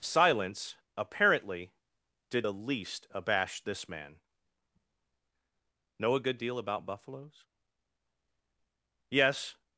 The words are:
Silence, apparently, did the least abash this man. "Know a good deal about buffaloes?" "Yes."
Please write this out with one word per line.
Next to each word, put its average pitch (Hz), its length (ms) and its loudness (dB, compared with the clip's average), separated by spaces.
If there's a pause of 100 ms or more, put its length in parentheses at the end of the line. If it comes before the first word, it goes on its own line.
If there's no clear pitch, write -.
Silence, 117 720 2 (200)
apparently, 101 760 0 (560)
did 120 180 0
the 107 120 -2
least 107 580 -6
abash 95 520 0
this - 260 -8
man. 76 340 -14 (1800)
"Know 120 180 2
a 139 40 0
good 123 180 -2
deal 120 200 -4
about 101 280 -6
buffaloes?" 135 600 -12 (1600)
"Yes." 135 460 2 (220)